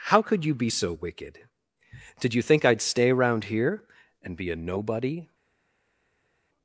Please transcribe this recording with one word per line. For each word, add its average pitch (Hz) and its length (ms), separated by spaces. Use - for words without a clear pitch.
How 208 160
could 202 240
you 151 80
be 120 160
so 95 260
wicked?"" 80 480
Did 120 140
you 120 80
think 151 220
I'd 120 180
stay 120 300
around 120 340
here, 120 380
and 87 160
be 90 120
a 82 60
nobody 110 760